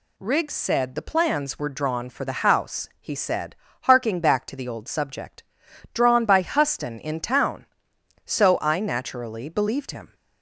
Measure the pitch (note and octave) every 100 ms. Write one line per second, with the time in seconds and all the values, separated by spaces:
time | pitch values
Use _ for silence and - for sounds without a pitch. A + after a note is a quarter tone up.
0 | _ _ F#3+ D4 D4+ - - D3+ C3 B2+
1 | - D#4 E4 D#3+ C#3 - D3 C#3 C#3 B2
2 | B2 - C3+ B2 G#3+ C#3+ - - - _
3 | - C#3+ - A2 F2 - _ _ - B3+
4 | A#3+ F3+ D#3 C3 - C3+ B2 A2+ A2+ -
5 | C#3+ B2 E2+ - _ _ _ - - -
6 | A#3+ A#3+ A3 F#3+ F3+ C#4+ D4 - C3 A2+
7 | D3+ D#3+ - C4+ F#3+ G2+ - _ _ _
8 | _ _ - - G3 F#3 D3+ E3 G#3 B2
9 | B2+ B2 A#2 A2+ C#3 F#3 G#3 C4 - A2+
10 | F2 _ _ _